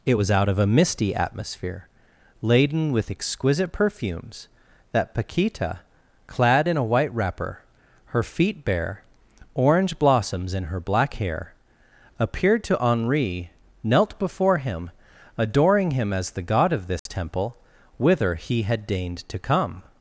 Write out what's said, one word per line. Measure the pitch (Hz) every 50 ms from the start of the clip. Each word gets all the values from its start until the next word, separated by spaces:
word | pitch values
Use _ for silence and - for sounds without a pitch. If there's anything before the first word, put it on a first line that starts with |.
| _
It | 135 123
was | 104 101 92
out | 104 98 101 101
of | 95 98
a | 101
misty | 101 110 143 180 - - - 113 98
atmosphere, | - - 87 - - - - - - - - 90 90 92 - _ _ _ _ _ _ _ _ _ _ _
laden | - 110 120 123 143 143 151 160 160 151
with | 131 113 - -
exquisite | 95 - - - - - - 135 143 160 185 170
perfumes, | - - 208 208 - - - 98 85 82 - 110 - - - _ _ _ _ _ _ _ _ _
that | - 113 - -
Paquita, | _ 123 110 - - 170 185 226 - - 95 82 85 - _ _ _ _ _ _ _ _ _ -
clad | - - 123 120 127 143 156 175
in | 170
a | 151 123
white | 107 117 123 151 143
wrapper, | 120 117 101 90 - - 90 90 92 - _ _ _ _ _ _ _ _ _
her | - - 120
feet | 110 - - - 170 208 208 147 -
bare, | 117 95 85 82 90 95 - _ _ _ _ _ _ _ - - _ _
orange | - 127 139 160 180 190 180 - -
blossoms | 147 139 135 120 95 - - 90 92 92 92
in | 95 90
her | 78 95 92
black | 82 - 98 110 135 143 -
hair, | - 107 90 80 - 85 - _ _ _ _ _ _ _ _ _ _ _ _ _
appeared | - 117 - - - - 190 220 233 -
to | - 190 -
Henri, | 123 120 120 117 113 117 139 156 131 95 90 87 87 87 _ _ _ - _ _
knelt | - 110 120 156 214 - - -
before | 202 175 - - 190 190 185 160
him, | 127 131 92 82 87 87 - _ _ - - - - - _
adoring | - 113 107 104 139 151 180 202 208 190 170
him | 139 127 113 101
as | 98 95 90 -
the | - 98
god | 90 87 110 117 160 185
of | 160 110 90
this | 90 90 82 _
temple, | - - - 85 78 - 92 98 120 - - _ _ _ _ _ _ _
whither | - 117 160 185 - 113 90 85
he | 82 - - 123 117 107
had | 95 117 110 104
deigned | 107 101 90 90 87 87 85 - -
to | - 95
come. | - - 139 185 160 95 92 92 - - _ _